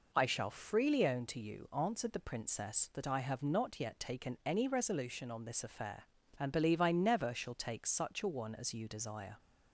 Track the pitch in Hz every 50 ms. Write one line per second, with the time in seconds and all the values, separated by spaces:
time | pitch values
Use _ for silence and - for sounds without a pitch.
0 | _ _ _ 143 131 123 - - 107 101 - - - - - 220 262 294 294 269
1 | 196 143 127 123 120 - - 127 107 107 104 98 95 - - 139 156 196 233 -
2 | - 226 - 180 - - - 117 107 - - - 104 101 104 - - - - 143
3 | 135 143 131 139 123 135 139 127 147 143 156 208 262 262 - - 123 113 - _
4 | - - 131 127 - 127 123 - _ - 165 214 254 269 269 254 233 - - 143
5 | 127 120 - - 135 123 117 113 113 113 117 - - 110 - - 113 104 - -
6 | - _ _ _ _ _ - - 143 139 135 165 156 165 170 165 175 170 170 175
7 | 185 220 240 202 135 120 120 - - 127 120 - - 127 117 107 - - - -
8 | 165 - - - - 196 151 127 110 110 110 - - - - 113 110 110 - 104
9 | 107 110 107 107 98 95 113 - _ _ _ _ _ _